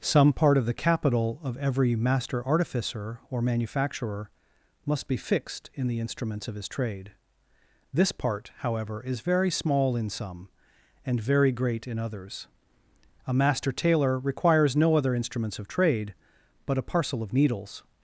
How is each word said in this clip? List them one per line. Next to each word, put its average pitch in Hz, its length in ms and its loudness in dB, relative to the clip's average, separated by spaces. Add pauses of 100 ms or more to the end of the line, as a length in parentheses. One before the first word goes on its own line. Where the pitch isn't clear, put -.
Some 143 300 6
part 143 240 4
of 123 80 2
the 113 80 0
capital 123 680 0
of 127 140 -6
every 131 380 2
master 123 520 0
artificer 117 720 -2 (100)
or 123 100 -2
manufacturer 117 920 -2 (520)
must 143 240 -4
be 131 80 0
fixed - 600 -4
in 131 100 -4
the 120 140 -2
instruments 110 480 -6
of 104 80 -8
his 104 120 -10
trade. 101 440 -6 (800)
This 175 180 2
part, 107 380 -4 (120)
however, 110 420 -4
is 127 180 -6
very 180 300 2
small 139 440 0
in 113 140 -2
some, 95 400 -10 (560)
and 123 140 0
very 139 320 4
great 120 340 -4
in 113 140 -6
others, 101 480 -8 (800)
A 127 60 0
master 135 400 2
tailor 143 440 2
requires 147 560 2
no 156 220 4
other 131 180 2
instruments 117 460 -4
of 101 80 -10
trade 113 460 0 (520)
but 135 120 0
a - 100 -4
parcel 151 340 -2
of 104 120 -6
needles. 123 500 0 (200)